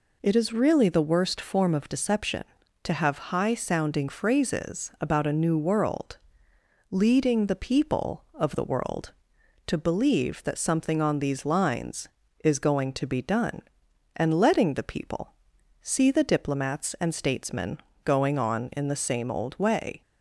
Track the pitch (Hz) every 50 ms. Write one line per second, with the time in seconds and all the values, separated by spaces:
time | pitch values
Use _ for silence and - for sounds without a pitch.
0 | _ _ _ _ - 196 202 233 226 - 226 226 254 302 330 302 233 180 - 165
1 | 151 151 165 175 185 175 - - - - - 196 190 180 160 147 - - - -
2 | - - 208 214 - - - - - _ _ _ _ _ _ _ _ - 170 151
3 | 156 147 139 - - - 180 180 202 220 233 - - - 180 160 156 151 147 156
4 | 139 139 - - - 208 254 285 269 - - - - - - - - - - _
5 | - 147 160 151 147 151 147 156 160 165 165 156 151 175 208 220 170 98 - -
6 | - _ - _ _ - _ _ _ _ _ _ _ _ _ _ _ _ 185 190
7 | 202 226 247 269 262 254 240 220 208 196 190 - - - 240 285 302 - - -
8 | - - - - _ _ _ 302 165 143 - - - - - - - 50 50 -
9 | - - _ _ _ _ _ _ _ _ _ _ _ - 185 156 - 175 165 190
10 | 262 294 247 151 123 - - - - - - - - - 165 160 - - 160 156
11 | 156 151 147 147 143 139 139 131 - 143 160 190 196 151 120 120 62 60 - -
12 | - - _ _ _ _ _ _ - 160 147 139 - 151 147 139 135 135 135 -
13 | - 131 135 127 - - 190 233 226 - - - _ _ _ _ _ _ _ _
14 | _ _ _ - 165 160 160 165 208 294 370 330 233 156 131 - - - - -
15 | - _ - - - _ _ _ _ _ _ _ _ _ _ _ _ - - -
16 | 262 269 269 311 302 - 180 - - - 143 139 135 135 139 - - - - -
17 | 175 170 156 - - 143 131 - - - - 113 90 101 143 - _ _ _ _
18 | _ - 139 135 139 139 147 143 120 110 113 113 123 123 - 143 143 143 143 -
19 | - - 131 120 117 123 120 - 110 127 - - 151 220 226 - - - - -
20 | _ _ _ _